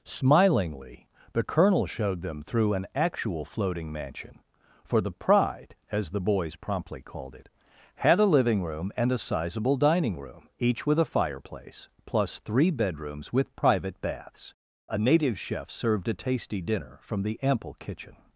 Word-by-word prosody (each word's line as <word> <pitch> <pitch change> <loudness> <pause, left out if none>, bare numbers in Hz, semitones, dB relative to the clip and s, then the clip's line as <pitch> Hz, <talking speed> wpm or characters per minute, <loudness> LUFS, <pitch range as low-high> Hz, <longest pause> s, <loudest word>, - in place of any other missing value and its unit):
Smilingly, 95 - +2 0.3
the 115 - +1
colonel 185 +4 +4
showed 100 -5 -3
them 75 -2 -6
through 105 +6 +1
an 95 0 -3
actual 110 - -1
floating 85 -2 -4
mansion, 75 0 -9 0.4
for - - +2
the - - -3
Pride, - - +2 0.2
as 105 -2 -2
the 100 0 -3
boys 90 -5 0
promptly - - -6
called 65 0 -12
it, - - -22 0.5
had - - +5
a 210 - +6
living 120 - +4
room 80 +5 -5
and 125 +1 +1
a 125 - +1
sizable 110 +9 -1
dining 145 - +3
room, 70 -1 -14
each 120 +1 0
with 150 +1 +3
a 165 - +4
fireplace, 70 - -5 0.2
plus - - -1
three 135 +12 +2
bedrooms 80 - -4
with 135 +2 +1
private - - +2
baths. - - -8 0.3
A 105 - -3
native 130 - +3
chef - - -6
served 110 -5 -1
a 115 - +1
tasty 125 -6 -3
dinner 85 -9 -4
from 100 -3 -4
the 110 +2 -3
ample 135 -3 0
kitchen. - - -12
105 Hz, 160 wpm, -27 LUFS, 85-130 Hz, 0.5 s, a